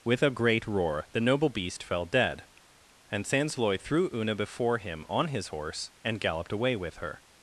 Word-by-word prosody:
With 120 +4 +2
a 145 - +7
great 115 -2 +3
roar 90 -8 -1
the 115 - 0
noble 140 +6 +5
beast 100 -6 -4
fell 85 0 -2
dead, 85 - +2 0.7
and 100 -1 -2
Sansloy 135 -8 +2
threw 170 - +1
Una 110 -2 0
before 120 +3 0
him 80 -6 -9
on - - +1
his - - -4
horse - - -6
and 110 -2 -1
galloped 85 +5 -1
away 125 +3 +1
with 90 - -7
her. - - -9
110 Hz, 185 wpm, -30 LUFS, 95-125 Hz, 0.7 s, a